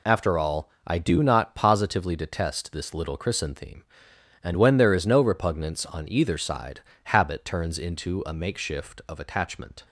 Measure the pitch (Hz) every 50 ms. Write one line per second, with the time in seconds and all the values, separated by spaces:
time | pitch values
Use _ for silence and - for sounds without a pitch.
0 | _ 107 113 - - 104 87 80 78 76 76 78 - _ _ _ _ - 85 87
1 | 85 - 170 - 151 135 120 113 - - _ - - 107 107 101 104 92 - 98
2 | 87 90 85 76 78 - - - 95 76 - - - - - 76 - - - 80
3 | 82 - 69 - - - - - 82 73 - - - - - - _ _ _ _
4 | - _ _ _ _ _ _ _ - 87 87 90 110 131 135 127 123 104 95 90
5 | 85 104 120 143 135 113 90 - - 87 78 78 80 78 80 - - - - 82
6 | 76 - 104 131 160 - 101 - - - 76 65 60 65 - - _ _ - _
7 | _ - - 107 90 73 - - _ - - 87 82 82 80 - 78 87 85 -
8 | - 92 90 95 - - 82 80 85 98 - - - - 78 69 - - - -
9 | - - - - 73 - - 98 92 - - - - - - - _ _